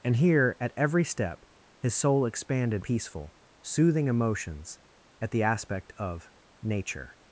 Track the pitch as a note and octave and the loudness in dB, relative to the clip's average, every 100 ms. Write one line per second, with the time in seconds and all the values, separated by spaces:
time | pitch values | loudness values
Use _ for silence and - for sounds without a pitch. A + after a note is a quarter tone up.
0 | B2+ A#2+ F3 D#3 B2+ - B2 - D3 E3+ | 2 4 6 6 4 0 -6 0 2 2
1 | E3 - F#2 D#2 - _ _ _ B2 - | 0 -2 -4 -6 -18 _ _ _ -4 0
2 | C#3+ C#3 A#2+ - - C3 B2 G#2 - A2+ | 2 2 2 -4 -4 -2 0 -2 -2 -4
3 | - D#2+ D2+ _ _ _ - - E3+ D#3 | -4 -12 -14 _ _ _ -6 2 4 4
4 | C#3 A#2 A2+ G#2 - D2+ D#2 - _ _ | 2 2 0 -2 -6 -10 -14 -18 _ _
5 | _ _ A2+ A#2 G#2+ A2+ - F#2+ - - | _ _ -4 0 0 0 -4 -8 -8 -8
6 | G2 E2+ - _ _ _ A2 G#2 - - | -8 -8 -12 _ _ _ -4 -4 -4 -10
7 | C2 - _ | -14 -18 _